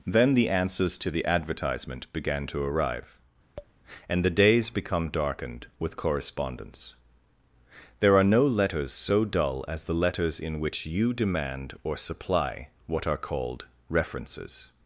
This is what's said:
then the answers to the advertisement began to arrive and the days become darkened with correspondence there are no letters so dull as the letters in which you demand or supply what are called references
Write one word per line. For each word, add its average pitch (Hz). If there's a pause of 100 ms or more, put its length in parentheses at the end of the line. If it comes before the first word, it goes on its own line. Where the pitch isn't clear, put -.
then 117
the 123
answers 92
to 90
the 80
advertisement 76
began 71
to 71
arrive 69 (920)
and 90
the 92
days 104
become 85
darkened 69 (100)
with 82
correspondence 67 (1040)
there 101
are 95
no 110
letters 95
so 104
dull 73
as 80
the 85
letters 85
in 80
which 76
you 104
demand 73 (100)
or 76
supply 76 (200)
what 78
are 76
called 62 (240)
references - (140)